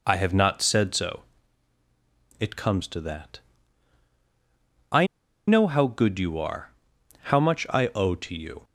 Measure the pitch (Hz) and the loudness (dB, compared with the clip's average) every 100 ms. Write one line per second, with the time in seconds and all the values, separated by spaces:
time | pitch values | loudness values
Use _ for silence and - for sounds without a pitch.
0 | - 95 95 95 98 - - 110 98 - | 0 0 2 4 2 2 0 0 0 -4
1 | 85 - _ _ _ _ _ _ _ _ | -6 -8 _ _ _ _ _ _ _ _
2 | _ _ _ _ 107 - 113 98 - 87 | _ _ _ _ -6 -2 0 0 -2 -8
3 | 80 78 - - _ _ _ _ _ _ | -8 -10 -14 -20 _ _ _ _ _ _
4 | _ _ _ _ _ _ _ _ _ 143 | _ _ _ _ _ _ _ _ _ 0
5 | 180 _ _ _ - 220 208 147 139 113 | 0 _ _ _ 4 4 4 2 0 2
6 | 113 95 90 80 78 - - _ _ _ | 2 2 -4 -2 -6 -8 -14 _ _ _
7 | _ - - 143 156 160 - 127 123 107 | _ -18 0 2 2 -2 -2 0 0 0
8 | 95 87 - 82 80 - _ | -2 -2 -8 -10 -10 -14 _